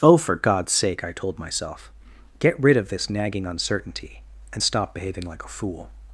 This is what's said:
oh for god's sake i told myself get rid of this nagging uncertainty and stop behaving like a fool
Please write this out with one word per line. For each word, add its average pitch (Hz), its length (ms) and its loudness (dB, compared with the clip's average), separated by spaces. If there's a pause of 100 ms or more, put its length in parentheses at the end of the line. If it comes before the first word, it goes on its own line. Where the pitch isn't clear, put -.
oh 165 140 10
for 98 180 0
god's 95 360 0
sake 92 320 0
i 82 80 -8
told 90 260 -6
myself 80 540 -10 (480)
get 170 200 2
rid 139 160 8
of 104 140 2
this - 180 -4
nagging 104 380 -2
uncertainty - 800 -6 (280)
and 107 120 -4
stop - 320 -2
behaving 92 300 -6
like 85 200 -10
a - 40 -14
fool 87 420 -8 (240)